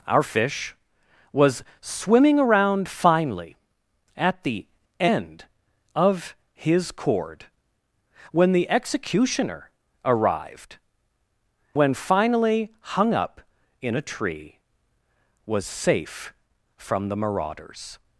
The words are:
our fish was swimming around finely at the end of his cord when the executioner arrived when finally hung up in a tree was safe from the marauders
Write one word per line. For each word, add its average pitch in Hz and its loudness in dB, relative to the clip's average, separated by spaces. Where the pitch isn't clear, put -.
our 131 4
fish - -4
was 139 4
swimming 277 2
around 202 2
finely 147 0
at 180 -2
the 113 -6
end 123 -2
of 180 0
his 170 0
cord 80 -4
when 185 4
the 175 2
executioner 220 -2
arrived 101 0
when 143 4
finally 220 0
hung 214 0
up 95 -2
in 120 -4
a 147 -2
tree 78 -8
was 104 -4
safe - -4
from 101 -4
the 101 -4
marauders 90 -6